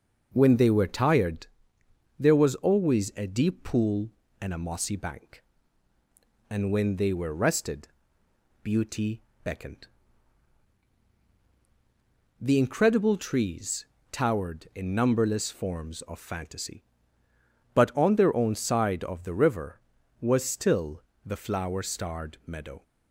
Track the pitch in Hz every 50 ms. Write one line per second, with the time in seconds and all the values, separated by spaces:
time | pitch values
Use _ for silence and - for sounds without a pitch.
0 | _ _ _ _ _ _ - 123 135 135 123 117 123 117 107 104 98 87 - -
1 | 123 147 165 131 95 85 80 80 - - _ _ _ _ _ _ _ _ _ _
2 | _ _ _ - 135 151 156 147 151 139 127 - - 175 196 208 185 156 127 107
3 | 98 107 - - 104 95 95 120 147 180 180 - - - - 123 110 107 104 101
4 | 107 113 _ _ _ _ _ _ 98 98 90 82 85 85 85 92 - - 104 92
5 | - 87 78 - _ _ - - _ _ _ _ _ _ _ _ _ _ _ _
6 | _ _ _ _ _ _ _ _ _ _ 104 101 101 98 101 104 104 104 98 92
7 | 101 98 92 85 85 80 76 82 107 151 165 - - - 76 73 - _ _ _
8 | _ _ _ _ _ _ _ _ _ _ _ _ _ 110 107 110 110 110 - -
9 | 107 107 113 113 _ _ _ _ - - 82 - - - - _ - _ _ _
10 | _ _ _ _ _ _ _ _ _ _ _ _ _ _ _ _ _ _ _ _
11 | _ _ _ _ _ _ _ _ _ _ _ _ _ _ _ _ _ _ _ _
12 | _ _ _ _ _ _ _ _ 120 123 139 135 131 127 - - 220 226 220 226
13 | 196 220 208 - - - - 131 110 95 80 82 101 - - - - _ _ _
14 | _ _ - - 131 117 110 104 92 85 82 80 - - _ 98 95 92 95 110
15 | 123 127 117 113 113 107 107 107 - - - - 104 95 87 82 78 80 80 -
16 | - - 85 - - - 90 85 76 - - - - - - - _ _ _ _
17 | _ _ _ _ _ _ _ _ _ _ _ _ _ _ _ 123 120 113 - 147
18 | 151 190 214 208 196 160 - 120 120 110 107 - - - 123 117 110 101 92 85
19 | - - 92 87 90 92 85 95 143 160 117 90 73 - - _ _ _ _ _
20 | _ _ _ _ - 117 127 131 - - - _ - 202 151 95 80 76 76 -
21 | _ _ _ _ _ 101 101 - - - 101 95 92 92 92 95 92 - - -
22 | 98 87 82 82 80 78 - _ _ - 85 78 76 73 - - _ _ _ _
23 | _ _